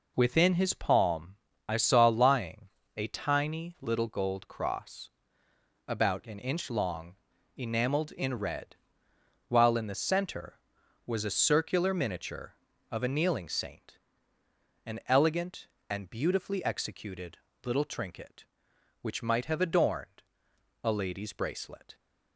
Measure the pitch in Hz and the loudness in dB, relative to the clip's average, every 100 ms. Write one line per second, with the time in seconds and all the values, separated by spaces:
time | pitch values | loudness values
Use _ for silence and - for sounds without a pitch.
0 | _ - 123 160 180 180 190 - - 123 | _ 2 4 6 4 4 0 -2 4 4
1 | 92 82 85 98 _ _ - 113 - 123 | 4 0 -6 -18 _ _ -4 -2 4 6
2 | 117 113 127 135 87 - 101 _ _ - | 6 6 4 4 -2 -12 -20 _ _ -8
3 | 107 - - 143 151 160 170 - 117 113 | -6 -4 0 0 0 -6 -10 -8 -4 -2
4 | 113 - 95 95 - - 65 53 - - | -2 -2 -2 -4 -10 -4 -4 -4 -8 -20
5 | - _ _ _ _ _ _ _ - 113 | -20 _ _ _ _ _ _ _ -8 0
6 | 107 95 120 101 127 160 - 117 92 82 | 2 0 -8 -10 -6 -6 -4 -2 -2 -4
7 | 85 95 _ _ _ - 117 113 123 147 | -10 -20 _ _ _ -10 -4 0 0 0
8 | 151 - 135 123 98 73 - - _ _ | -2 -6 -4 -2 -4 -4 -10 -20 _ _
9 | _ _ _ _ _ 120 120 117 107 98 | _ _ _ _ _ 6 6 4 -2 -6
10 | - 190 196 87 87 _ _ _ _ _ | 0 0 0 -8 -12 _ _ _ _ _
11 | - 113 101 - - 151 156 180 185 185 | -4 -2 -2 0 4 2 2 0 0 0
12 | 123 90 - 71 69 _ _ _ _ 113 | -2 -4 -8 -10 -12 _ _ _ _ -4
13 | 123 143 180 123 85 - 71 73 - _ | -2 0 0 -2 -4 -8 -8 -14 -20 _
14 | _ _ _ _ _ _ _ _ 120 110 | _ _ _ _ _ _ _ _ -10 -10
15 | - 131 160 160 180 - - _ _ 101 | 2 4 4 2 -6 -10 -20 _ _ -6
16 | 92 110 156 185 - 196 117 110 - - | -6 -2 0 0 -2 -4 -2 -4 -8 -8
17 | 104 92 87 - _ _ 123 127 147 - | -10 -8 -12 -14 _ _ -2 -2 -2 -6
18 | 95 - - - _ _ _ _ _ _ | -8 -10 -18 -20 _ _ _ _ _ _
19 | 113 - 117 117 123 156 175 175 131 80 | -6 -4 0 0 0 -2 2 4 2 0
20 | - - _ _ _ _ _ _ 117 107 | -8 -20 _ _ _ _ _ _ -2 0
21 | 95 90 107 - 87 - - - - - | -2 -4 -8 -4 -4 -4 -12 -16 -18 -20
22 | _ _ _ | _ _ _